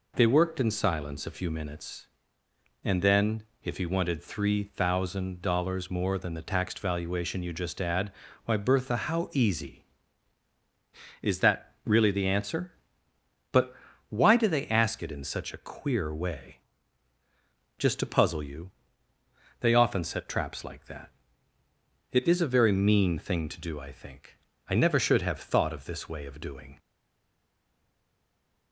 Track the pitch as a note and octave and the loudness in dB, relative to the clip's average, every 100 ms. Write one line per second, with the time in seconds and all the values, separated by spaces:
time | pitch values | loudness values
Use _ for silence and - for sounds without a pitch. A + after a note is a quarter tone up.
0 | _ - A#2 C#3 E3 - A2+ - G2 D#2+ | _ 2 4 6 4 0 -2 0 0 0
1 | D2 C#2 - - F2 D#2+ D2+ D2+ - - | -4 -8 -8 -6 -4 -4 -6 -10 -14 -16
2 | - _ _ _ _ _ _ _ A2+ F2+ | -20 _ _ _ _ _ _ _ 0 4
3 | G2 G2+ G#2 A2 - _ F2+ E2 F2 F#2+ | 6 4 2 -2 -10 _ -8 -4 -2 0
4 | F2 D#2+ - - G#2 G#2 G2+ - F2+ F#2 | 0 -2 -6 -2 0 0 -2 -2 0 0
5 | F#2 F#2+ F#2 F2+ F#2 F2+ F2+ F#2 F2+ F2 | -2 -4 -6 -4 -2 0 0 -4 -4 -2
6 | F#2 F#2+ F2 E2 - F#2+ F#2 - F#2+ F2 | 0 -2 -4 -8 -2 -2 -2 -4 -4 -2
7 | E2+ F2 E2+ F#2 F2 E2 F2 - E2+ F2 | -2 -4 -4 -4 -4 -4 -6 -4 -2 -2
8 | G2+ - - - - G#2+ G2+ C3+ B2+ A#2+ | -4 -10 -20 -12 -2 0 2 0 0 -4
9 | - E3 E3 C#3+ A2+ D#2 - - _ _ | -2 -4 -2 0 2 0 -8 -14 _ _
10 | _ _ _ _ _ _ _ _ _ - | _ _ _ _ _ _ _ _ _ -20
11 | - - G#2 F2+ A2 - - _ - A2 | -20 -4 -2 4 2 2 -8 _ 2 4
12 | G#2+ G2 F#2+ G2+ - F3 F3+ _ _ _ | 4 2 0 0 -2 -6 -6 _ _ _
13 | _ _ _ _ _ B2+ B2+ - - _ | _ _ _ _ _ 2 2 -12 -20 _
14 | _ G#2 D#3+ A3+ G#3+ D3+ - A2+ A2+ - | _ 2 4 4 2 0 0 2 2 -2
15 | D#2+ D2 C#2 F#2 - - - - C#3+ A#2 | -6 -6 -6 -6 -6 -12 -14 -8 -2 -2
16 | D#2 D#2 F2 D2+ - - _ _ _ _ | -2 -4 -4 -6 -12 -20 _ _ _ _
17 | _ _ _ _ _ _ _ _ C3+ - | _ _ _ _ _ _ _ _ 0 0
18 | C3 - G2 D#2+ C#2+ C#2+ F#2+ _ _ _ | 0 2 2 0 -6 -10 -12 _ _ _
19 | _ _ _ _ _ _ A#2 A#2 A#2 F#2+ | _ _ _ _ _ _ 4 4 4 0
20 | E2 - - - C#2+ - C#2 - - - | -2 -6 -4 -4 -4 -8 -12 -14 -14 -16
21 | - _ _ _ _ _ _ _ _ _ | -16 _ _ _ _ _ _ _ _ _
22 | _ B2+ C#3+ F3 D3+ B2+ A2+ G2 G2+ G#2+ | _ 2 4 2 4 4 6 6 6 6
23 | F#2+ E2 - F2 D#2 - F2 D2 C#2 C2+ | 4 0 0 -2 -2 -6 -8 -8 -10 -14
24 | C#2 C2+ - _ _ _ - G2 E3 D3 | -16 -18 -20 _ _ _ -2 2 2 0
25 | - A#2+ F2+ D#2 - A#2 D#2 D#2 - E2 | 2 2 2 -4 0 0 2 -4 -8 -10
26 | - D#2 C#2+ C#2 D2+ C2+ C2+ C#2 _ _ | -8 -8 -8 -10 -10 -10 -16 -20 _ _
27 | _ _ _ _ _ _ _ _ _ _ | _ _ _ _ _ _ _ _ _ _
28 | _ _ _ _ _ _ _ | _ _ _ _ _ _ _